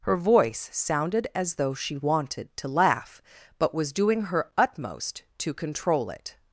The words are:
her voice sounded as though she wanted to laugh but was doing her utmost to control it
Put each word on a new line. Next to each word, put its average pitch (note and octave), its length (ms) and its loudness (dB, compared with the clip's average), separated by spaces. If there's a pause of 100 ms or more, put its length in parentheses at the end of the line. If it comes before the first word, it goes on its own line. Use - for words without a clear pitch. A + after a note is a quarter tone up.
her F#3+ 140 2
voice F3 560 4
sounded E3+ 640 -2
as F3+ 200 -2
though C3+ 200 0
she - 220 -8
wanted C#3+ 640 -2
to C#3 100 -8
laugh C3+ 520 2 (380)
but - 160 0
was D3+ 180 -2
doing G#3+ 300 2
her F3+ 340 -2
utmost - 680 -2 (140)
to D#3 140 -4
control D3+ 560 0
it - 300 -12 (140)